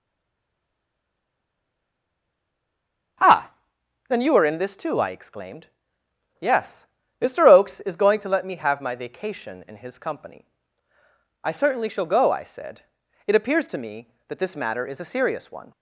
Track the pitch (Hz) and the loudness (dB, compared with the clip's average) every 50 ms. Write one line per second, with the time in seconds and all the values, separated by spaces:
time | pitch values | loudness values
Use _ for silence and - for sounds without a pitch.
0 | _ _ _ _ _ _ _ _ _ _ _ _ _ _ _ _ _ _ _ _ | _ _ _ _ _ _ _ _ _ _ _ _ _ _ _ _ _ _ _ _
1 | _ _ _ _ _ _ _ _ _ _ _ _ _ _ _ _ _ _ _ _ | _ _ _ _ _ _ _ _ _ _ _ _ _ _ _ _ _ _ _ _
2 | _ _ _ _ _ _ _ _ _ _ _ _ _ _ _ _ _ _ _ _ | _ _ _ _ _ _ _ _ _ _ _ _ _ _ _ _ _ _ _ _
3 | _ _ _ _ 370 359 - 82 - - _ _ _ _ _ _ _ _ _ _ | _ _ _ _ 6 6 6 6 2 -12 _ _ _ _ _ _ _ _ _ _
4 | _ _ 262 233 247 302 302 208 160 147 160 160 185 202 202 - - 330 254 143 | _ _ -2 0 2 4 4 4 4 4 0 -2 -6 -6 -6 -8 -6 -4 -2 -2
5 | 107 95 92 92 - - - 104 92 92 107 156 - _ _ _ _ _ _ _ | -2 -2 -4 -12 -18 -18 -16 -14 -14 -14 -16 -18 -20 _ _ _ _ _ _ _
6 | _ _ _ _ _ _ _ _ 160 214 254 156 - - - - - _ _ _ | _ _ _ _ _ _ _ _ 0 2 2 0 0 -4 -20 -20 -20 _ _ _
7 | _ _ _ _ - 262 - - 330 262 190 185 202 202 - - - 196 170 165 | _ _ _ _ -6 -4 0 6 10 10 10 10 8 2 -8 -10 -10 -10 -2 2
8 | 208 202 214 214 208 196 190 190 - 190 185 156 151 147 143 139 139 127 127 120 | 2 2 2 2 -2 -2 -2 -2 -2 -6 -12 -4 -2 -2 -2 0 -4 -8 -6 -6
9 | 123 120 - - - 214 202 - - - 92 92 87 - 107 - 123 127 120 - | -10 -12 -12 -10 -10 -10 -10 -10 -14 -16 -16 -16 -18 -20 -20 -16 -16 -16 -16 -10
10 | - 165 147 135 - - - - _ _ _ _ _ _ _ _ _ _ _ _ | -10 -10 -10 -10 -14 -20 -20 -20 _ _ _ _ _ _ _ _ _ _ _ _
11 | _ _ _ _ _ _ _ _ - 156 160 - 277 294 262 240 226 214 - - | _ _ _ _ _ _ _ _ -8 -8 -4 0 0 0 0 -2 -6 -6 -4 -6
12 | 180 156 180 233 262 160 95 67 - - - - - - - - _ _ _ _ | -4 0 2 2 2 2 0 -2 -6 -14 -14 -14 -14 -14 -16 -18 _ _ _ _
13 | _ _ _ _ _ - 208 214 214 240 294 330 269 - - 147 120 107 104 113 | _ _ _ _ _ 0 0 0 2 2 -2 -2 -2 -4 -8 -8 -8 -10 -12 -14
14 | 120 _ _ _ _ _ 147 - 185 185 - 151 127 113 110 120 127 - 139 - | -18 _ _ _ _ _ -6 -6 -6 -6 -4 -6 -4 -4 -2 -4 -4 -6 -8 -10
15 | 175 - - 262 262 196 120 90 - - - 73 - - _ _ | -12 -8 -4 -2 -2 -2 -2 -6 -10 -14 -16 -16 -16 -18 _ _